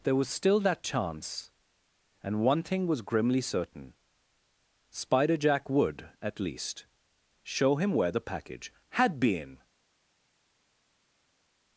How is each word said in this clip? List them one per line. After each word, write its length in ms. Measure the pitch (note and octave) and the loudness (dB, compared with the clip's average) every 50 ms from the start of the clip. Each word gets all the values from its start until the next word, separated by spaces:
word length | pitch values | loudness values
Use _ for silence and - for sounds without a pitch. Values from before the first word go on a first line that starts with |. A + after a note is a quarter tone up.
| _ | _
There 120 | C#3 C3+ | 2 2
was 140 | C3+ C3+ - | 2 2 0
still 300 | - - - F#3+ G3+ G#3+ | -2 0 2 4 4 4
that 200 | G3 G3 E3+ - | 2 0 0 0
chance, 680 | - - - B2+ G2 E2+ D#2+ D#2 E2 - - - - - _ _ _ _ _ _ _ _ _ _ _ _ _ _ - | -6 -4 -2 -2 -2 -2 -4 -8 -8 -10 -10 -10 -14 -16 _ _ _ _ _ _ _ _ _ _ _ _ _ _ -6
and 200 | G2 G#2+ G#2+ A2 | -4 0 2 4
one 200 | B2 C#3+ E3 E3+ | 4 2 2 0
thing 240 | - F#3+ F#3+ F#3 | -2 -2 -2 0
was 160 | E3+ D#3+ B2 G2+ | 0 -2 -2 -2
grimly 380 | - A#2 A2 A2 B2 B2+ C3 | 0 2 2 2 4 2 0
certain 520 | B2+ - - F#2 F2 - _ D2 C2+ C2 - _ _ _ _ _ _ _ _ _ _ _ _ _ _ _ _ _ _ _ | 0 0 -2 -2 -2 -4 _ -16 -16 -16 -18 _ _ _ _ _ _ _ _ _ _ _ _ _ _ _ _ _ _ _
Spider 480 | - - - _ C#3 C3 C#3+ D#3 E3 | -12 -12 0 _ 2 4 4 2 2
Jack 320 | D3+ D3 D3 C#3+ C#3+ - - | 2 4 2 2 2 0 0
would, 400 | C3+ C#3+ A#2 D#2+ D2 - - - - _ - | 2 2 2 2 0 -8 -16 -18 -16 _ -8
at 160 | G#2+ - - | -8 -4 -4
least, 480 | G2 E2 C2 - - - - - - _ _ _ _ _ _ _ _ _ _ _ _ | -4 -4 -4 -6 -8 -8 -8 -12 -16 _ _ _ _ _ _ _ _ _ _ _ _
show 320 | - - - C#3 C3+ C#3+ | -10 -2 0 2 2 2
him 180 | C#3+ F#3 G#3 F3 | 2 0 0 2
where 180 | A#2 F2+ F2 | 2 0 2
the 100 | F2 - | 0 -4
package 520 | - - F#2+ D#2 - - B1+ B1 - - _ _ _ _ - | -6 -4 -8 -8 -8 -10 -14 -14 -14 -18 _ _ _ _ 0
HAD 220 | - B3+ A#3 D#3+ B2+ | 0 0 0 2 2
BEEN! 420 | B2 A#2 F#2+ E2 C#2+ C2+ C2+ - _ _ _ _ _ _ _ _ _ _ _ _ _ _ _ _ _ _ _ _ _ _ _ _ _ _ _ _ _ _ _ _ _ _ _ _ _ _ _ _ _ _ _ | 2 2 2 0 -6 -10 -16 -20 _ _ _ _ _ _ _ _ _ _ _ _ _ _ _ _ _ _ _ _ _ _ _ _ _ _ _ _ _ _ _ _ _ _ _ _ _ _ _ _ _ _ _